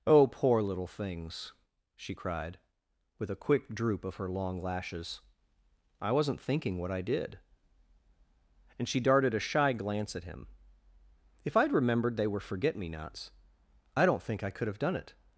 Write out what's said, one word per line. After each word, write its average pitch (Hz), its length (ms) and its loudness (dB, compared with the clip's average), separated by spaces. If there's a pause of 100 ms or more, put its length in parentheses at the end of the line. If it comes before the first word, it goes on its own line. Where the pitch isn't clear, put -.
"Oh, 147 200 10
poor 120 340 2
little 92 260 -2
things!" 85 640 -8 (420)
she - 200 -8
cried, 85 460 -6 (580)
with 101 120 -6
a 98 60 -4
quick - 340 0
droop 107 360 -2
of 92 100 -6
her 95 140 -4
long 92 300 -2
lashes. 90 640 -6 (800)
"I 104 100 -2
wasn't 143 280 0
thinking 131 400 -2
what 90 120 -2
I 95 100 -2
did." - 380 -4 (1400)
And 123 100 -2
she 131 140 0
darted 131 320 6
a 107 60 0
shy 143 340 2
glance 104 420 -4
at 85 80 -8
him. 76 240 -12 (960)
"If 147 140 0
I'd 285 160 4
remembered 120 420 2
they 107 120 0
were 101 120 -2
forget 104 380 -4
me 90 100 -6
nots, 78 440 -10 (680)
I 131 80 6
don't 131 180 2
think 110 180 -4
I 101 100 -4
could - 180 -4
have 101 100 -8
done 160 160 -2
it." - 200 -10 (220)